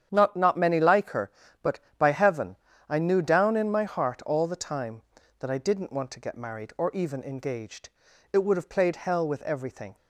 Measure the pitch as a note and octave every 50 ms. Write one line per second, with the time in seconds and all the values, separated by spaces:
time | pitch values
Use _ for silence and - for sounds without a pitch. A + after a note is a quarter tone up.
0 | _ _ G3 G3+ G#3 - - F3+ F#3 F3+ - F3 F3 E3+ E3+ D#3+ D#3+ E3 F#3+ G#3
1 | G3+ - - A#2+ G2 - _ _ - - _ _ - D#3+ - - _ _ _ _
2 | D3+ D3 C#3+ D#3+ G3+ G3+ E3+ D3+ A2 F2+ F#2+ _ _ _ _ _ _ - D3+ D#3
3 | E3 F3 F#3 F#3+ E3 D3 D#3+ F3+ G3+ G#3+ A3+ A3 G#3+ G#3+ G#3 G#3+ G#3+ F#3+ - F#3+
4 | D3 B2+ B2 - - - D3+ D#3 E3 E3+ F3 - - - D3+ C#3 B2 A2+ A2 A2+
5 | _ _ _ - _ _ _ _ - B2+ C3 C3+ B2+ G3 G#3 G3 F#3 - - C#3
6 | C3 B2+ - A#2+ - A2 - A#2+ A#2+ A#2 A2+ A2 G#2+ G#2+ - - E3 F3+ - G3
7 | F3+ D3+ C#3 C3+ - C#3 C3+ C3 B2 C#3 B2+ A#2 A2 G#2 - - - - _ _
8 | _ _ _ _ _ _ - G3 F#3+ G3+ G3 F3+ - _ - G3 F#3 F3 E3+ -
9 | - F#3 F3+ E3+ E3 D3+ D3 B2+ - - D3+ C3 C3 B2+ - - A2+ G2 G2 _
10 | _